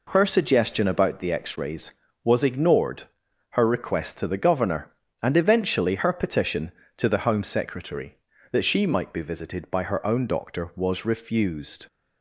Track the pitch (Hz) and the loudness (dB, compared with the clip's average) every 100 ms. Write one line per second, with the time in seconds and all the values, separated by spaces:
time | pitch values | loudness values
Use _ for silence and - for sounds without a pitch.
0 | - 190 202 - 143 123 110 - 98 87 | 2 2 4 2 4 4 4 2 0 4
1 | 92 - 87 82 - - 71 80 - _ | 2 0 -4 -4 -4 -6 -6 -4 -6 _
2 | _ _ 117 120 135 123 165 131 69 65 | _ _ 2 2 2 2 4 4 2 -6
3 | - _ _ _ _ - 113 117 - 87 | -16 _ _ _ _ 2 2 2 0 -2
4 | 78 - 90 98 175 151 107 78 - _ | -2 -4 -4 0 2 2 0 -2 -6 _
5 | _ _ 120 156 170 226 196 - 90 98 | _ _ 2 2 4 2 2 0 0 0
6 | 175 - - - 95 78 82 _ _ - | -2 -2 -2 0 0 -4 -6 _ _ -4
7 | 117 101 120 107 - 107 - 90 - 71 | 0 0 0 0 0 -2 -4 -10 -10 -10
8 | 67 _ _ _ _ 123 - 196 202 92 | -10 _ _ _ _ 0 2 2 0 0
9 | - 85 78 82 82 90 - 92 90 98 | -2 -8 -6 -8 -6 -8 -4 -4 -2 -4
10 | 104 120 123 78 - - 85 - 92 92 | -2 -2 -2 -4 -4 -8 -8 -4 -2 -2
11 | 110 113 - 113 101 78 71 - - _ | -2 -4 -2 0 0 -2 -8 -10 -12 _
12 | _ _ | _ _